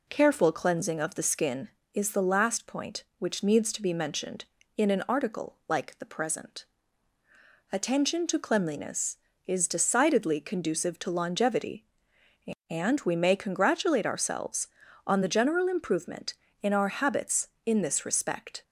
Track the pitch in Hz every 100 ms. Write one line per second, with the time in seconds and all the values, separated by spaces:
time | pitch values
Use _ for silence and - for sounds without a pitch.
0 | _ - 294 - 165 - 180 170 202 160
1 | 156 - 160 - 147 123 196 _ _ 208
2 | 202 202 185 190 226 - - - 104 -
3 | - _ 180 - 202 226 220 - 190 165
4 | 151 - - - - _ _ - 214 190
5 | - 262 240 - - _ - 151 - -
6 | - - 160 - - - - _ _ _
7 | _ _ _ _ - _ _ 196 - 277
8 | 277 339 339 311 - 214 165 147 - -
9 | - - _ _ - 185 - 170 - 240
10 | 311 277 160 151 - 185 165 160 180 165
11 | 208 175 175 175 247 220 - - _ _
12 | _ _ _ _ - - _ 165 185 285
13 | 190 170 175 196 202 185 202 339 381 269
14 | 151 - - 65 - - - _ - -
15 | - 196 180 214 254 349 370 359 - 180
16 | - 180 - - _ _ 202 202 196 -
17 | 285 214 - - - _ - 220 160 -
18 | - - - - - - _